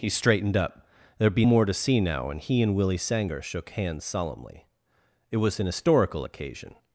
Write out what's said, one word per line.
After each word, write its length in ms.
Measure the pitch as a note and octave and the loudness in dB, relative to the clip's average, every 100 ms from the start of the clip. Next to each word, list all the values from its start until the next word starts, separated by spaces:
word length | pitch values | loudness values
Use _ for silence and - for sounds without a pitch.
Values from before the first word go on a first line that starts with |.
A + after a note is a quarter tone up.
He 80 | A2 | -4
straightened 480 | - B2 G#2 G2+ G2 | 0 2 2 2 0
up 300 | E2 - _ _ _ _ | -2 -8 _ _ _ _
there'd 160 | G#2+ | 2
be 100 | G2 | 4
more 200 | A#2 A#2 | 6 6
to 80 | G2+ | 4
see 280 | F#2 - B2 | 0 0 2
now 300 | F2+ C#2+ B1+ | 2 -2 -6
and 100 | D2+ | -8
he 200 | - B2 | -2 0
and 120 | A2 | 2
Willie 220 | G2 F#2+ F#2 | 2 0 -2
Sanger 440 | - A2+ G2 C#2+ | -2 -2 -2 -6
shook 280 | - F2 - | -8 -10 -8
hands 340 | - F#2 D2+ | -6 -6 -6
solemnly. 640 | - G2+ E2 A#1 A#1 G1+ _ _ _ _ _ _ _ | -6 -6 -6 -8 -16 -20 _ _ _ _ _ _ _
It 60 | A2+ | 0
was 240 | G#2+ - | 0 0
an 60 | F#2+ | -2
historical 580 | - E3+ D3 F#2+ D#2+ | 0 2 4 2 -2
occasion. 540 | C2 - C#2+ A1+ - - _ | -10 -10 -12 -12 -18 -20 _